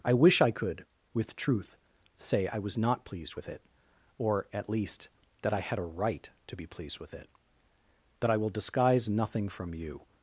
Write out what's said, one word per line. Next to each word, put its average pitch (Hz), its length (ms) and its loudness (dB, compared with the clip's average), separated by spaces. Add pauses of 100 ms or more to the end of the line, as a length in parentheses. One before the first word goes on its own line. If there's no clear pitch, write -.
I 123 100 4
wish 147 280 6
I 123 100 6
could 95 340 -4 (280)
with 110 220 -2
truth - 420 -2 (400)
say 98 300 2
I 113 120 -4
was 101 180 -4
not 120 280 0
pleased 85 300 -10
with - 160 -10
it; 76 140 -12 (540)
or, 107 360 0
at 104 160 -6
least, 107 400 -2 (340)
that 107 100 2
I 101 80 0
had - 180 -4
a 92 40 -4
right 87 460 -2 (180)
to - 100 -12
be 85 100 -10
pleased - 320 -10
with 78 160 -14
it. - 140 -14 (920)
But 113 100 4
I 110 60 4
will 107 120 0
disguise 123 600 4
nothing 104 400 0
from 87 260 -8
you. 78 280 -8 (200)